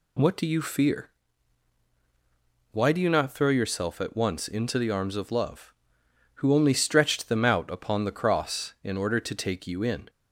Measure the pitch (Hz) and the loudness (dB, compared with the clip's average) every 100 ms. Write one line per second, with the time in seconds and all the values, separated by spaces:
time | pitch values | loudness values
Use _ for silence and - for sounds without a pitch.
0 | _ - 151 185 165 160 - - 143 - | _ 2 2 2 -2 -2 -2 0 0 0
1 | - _ _ _ _ _ _ _ _ _ | -8 _ _ _ _ _ _ _ _ _
2 | _ _ _ _ _ _ _ 110 127 170 | _ _ _ _ _ _ _ 2 2 4
3 | 180 160 135 - 139 135 110 - 87 - | 2 2 0 0 2 2 0 -2 -6 -4
4 | 92 110 113 82 - 107 117 127 117 98 | -6 0 -2 -2 -6 -4 -2 -2 0 -2
5 | 98 101 95 117 87 69 - _ _ _ | -2 -4 -4 -4 -4 -8 -20 _ _ _
6 | _ _ _ - 139 147 147 131 - 156 | _ _ _ -2 2 4 4 2 4 4
7 | 147 - - 113 120 98 - 87 - 104 | 4 -2 -2 2 2 2 -2 -10 -4 -2
8 | 104 - 113 82 78 - - _ 98 95 | -2 -2 0 0 -2 -8 -10 _ -8 -4
9 | 101 117 - 107 - 92 - 90 117 90 | -2 -2 -4 -6 -6 -6 -6 -4 -4 -4
10 | 69 _ _ | -10 _ _